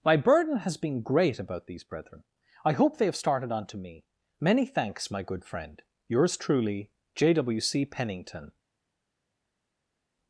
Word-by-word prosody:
My 160 0 +6
burden 295 - +5
has 185 -6 -4
been 140 -8 -4
great 145 +1 +2
about 90 -3 -9
these 90 -2 -13
brethren. - - -14 0.4
I 155 - +4
hope 290 - +3
they - - +2
have 170 - -1
started 130 -3 -1
on 110 -3 -4
to 105 - -12
me. 85 -5 -15 0.4
Many 215 - +4
thanks, 265 +3 -4
my - - -5
good - - -9
friend. - - -11 0.3
Yours 180 0 +3
Truly. 105 -8 -1 0.2
J 155 +4 +5
W 125 -9 0
C 140 +5 +1
PENNINGTON. 110 -10 -8
140 Hz, 155 wpm, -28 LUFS, 110-180 Hz, 0.4 s, My